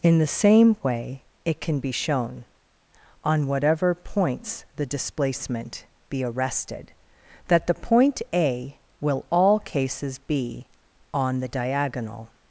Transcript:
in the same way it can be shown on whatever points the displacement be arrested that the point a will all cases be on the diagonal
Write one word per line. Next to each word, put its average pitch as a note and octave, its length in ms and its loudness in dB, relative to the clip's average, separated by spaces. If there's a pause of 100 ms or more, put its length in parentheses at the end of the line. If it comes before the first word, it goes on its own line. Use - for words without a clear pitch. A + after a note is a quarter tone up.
in E3 140 6
the D#3+ 100 2
same A3 540 6
way B2 400 -4 (240)
it D#3+ 160 -2
can D3 180 -2
be C3 120 -4
shown B2+ 540 -4 (760)
on D3+ 220 2
whatever D3+ 480 2
points - 720 -4 (100)
the D3 100 -4
displacement B2+ 1000 -6 (240)
be C3+ 140 -4
arrested B2 680 -6 (580)
that E3+ 180 2
the E3+ 80 2
point B3+ 460 2 (120)
a C3+ 440 -2 (220)
will C#3+ 320 -2
all F#3+ 280 4
cases C3+ 580 -4
be B2 480 -4 (480)
on C3 260 0
the B2+ 80 -4
diagonal B2 840 -4 (180)